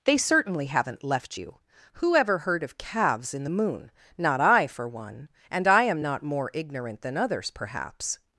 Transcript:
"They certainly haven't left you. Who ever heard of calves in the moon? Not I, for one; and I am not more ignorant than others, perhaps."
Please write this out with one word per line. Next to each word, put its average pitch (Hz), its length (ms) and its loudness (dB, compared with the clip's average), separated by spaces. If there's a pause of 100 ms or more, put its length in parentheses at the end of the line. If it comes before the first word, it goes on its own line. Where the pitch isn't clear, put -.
"They 294 120 6
certainly 190 500 2
haven't 127 360 -2
left 139 340 -2
you. - 240 -12 (340)
Who 339 220 2
ever 208 240 4
heard 170 240 0
of - 140 -10
calves 139 560 0
in 139 100 -6
the 151 60 -4
moon? 170 440 -2 (260)
Not 147 240 2
I, 185 260 6
for 120 200 -8
one; 113 420 -12 (200)
and 185 180 0
I 202 160 8
am 175 200 0
not 143 220 -2
more 143 300 -4
ignorant 135 500 -8
than 131 140 -6
others, 196 340 -2
perhaps." - 680 -8 (200)